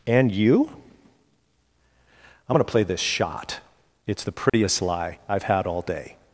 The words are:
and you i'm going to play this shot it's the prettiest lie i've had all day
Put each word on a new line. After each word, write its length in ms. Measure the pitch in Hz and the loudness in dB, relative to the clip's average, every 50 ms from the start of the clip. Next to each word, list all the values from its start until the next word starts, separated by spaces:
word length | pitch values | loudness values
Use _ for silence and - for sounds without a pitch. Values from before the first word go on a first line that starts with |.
| _ | _
and 240 | 117 117 127 131 117 | 4 4 4 4 4
you 380 | 95 98 107 113 143 240 302 320 - - - - - _ _ _ _ _ _ _ _ _ _ _ _ _ _ _ _ _ _ _ _ _ _ _ _ _ - - - _ _ - | 2 4 4 6 6 4 2 0 -4 -20 -20 -20 -20 _ _ _ _ _ _ _ _ _ _ _ _ _ _ _ _ _ _ _ _ _ _ _ _ _ -20 -20 -20 _ _ 0
i'm 80 | 127 | 2
going 100 | - 120 | 2 2
to 80 | - | 4
play 120 | - 117 104 | 2 2 2
this 160 | 92 92 85 | 2 -2 -4
shot 580 | - - - - 107 82 - - - - - - - _ _ _ _ _ _ _ _ | -2 -4 -2 -2 -2 -4 -4 -10 -10 -10 -12 -14 -14 _ _ _ _ _ _ _ _
it's 180 | - 104 - - | -6 -6 -6 -6
the 80 | 107 | -10
prettiest 480 | 95 - - 139 - 113 107 92 - - | -10 -2 -2 0 2 2 2 2 0 -2
lie 380 | 98 90 87 85 85 85 80 - - - | -2 -2 -2 -2 -4 -6 -8 -12 -6 -4
i've 160 | 101 98 | -4 -4
had 240 | - - 101 95 90 | 0 0 0 0 0
all 160 | 87 85 87 | -2 -4 -6
day 360 | 85 - 85 73 67 - - _ _ _ | -6 -6 -8 -8 -8 -14 -20 _ _ _